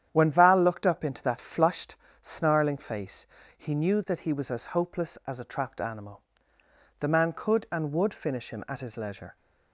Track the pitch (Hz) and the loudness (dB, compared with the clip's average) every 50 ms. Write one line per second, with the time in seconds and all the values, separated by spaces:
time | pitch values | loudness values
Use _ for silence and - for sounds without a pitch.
0 | _ _ _ 156 160 156 135 170 175 180 190 190 175 175 170 - - 185 160 - | _ _ _ 4 4 4 8 8 8 8 8 8 6 4 2 4 2 0 2 2
1 | - 143 127 - - 135 120 - - - - - 160 170 185 - - - - _ | -4 -6 -6 -2 -2 -2 -2 -2 -8 -10 0 2 2 2 2 -2 -8 -8 -10 _
2 | _ - - _ - - - - 165 156 151 151 151 147 143 139 - - 113 104 | _ -20 -20 _ -8 -4 -4 0 2 4 4 4 2 2 -2 -4 -8 -8 -8 -8
3 | 98 - - - - _ - - - - _ _ - 156 147 147 156 180 208 208 | -6 -8 -10 -10 -10 _ -20 -20 -20 -20 _ _ -6 -4 -2 0 2 2 0 0
4 | 196 - 180 - - 160 147 139 135 - 127 117 - - - 175 175 175 - 180 | 0 -2 -6 -4 -2 -4 -2 -2 -2 -4 -4 -4 -6 -2 -2 -2 -2 -2 -4 -6
5 | 170 - - - _ - 131 123 120 _ - - 135 120 _ - 87 113 113 107 | -6 -6 -6 -10 _ -10 -8 -8 -10 _ -6 -6 -6 -6 _ -6 -6 -6 -6 -8
6 | 104 101 104 - _ _ _ _ _ _ _ _ _ _ _ _ _ _ _ _ | -12 -14 -16 -18 _ _ _ _ _ _ _ _ _ _ _ _ _ _ _ _
7 | - 143 156 160 165 170 160 - - 214 220 226 - _ - 165 156 143 143 160 | -2 0 2 2 2 2 -2 -4 0 0 0 0 0 _ -6 -4 -4 -2 0 0
8 | 190 214 - - - 160 135 120 - - - 107 - - 135 - 131 117 - 117 | 0 -2 -2 -4 -4 -4 -4 -4 -6 -8 -8 -10 -8 -8 -8 -8 -8 -10 -8 -6
9 | 110 104 98 - 98 90 - _ _ _ _ _ _ _ | -6 -6 -8 -10 -14 -18 -18 _ _ _ _ _ _ _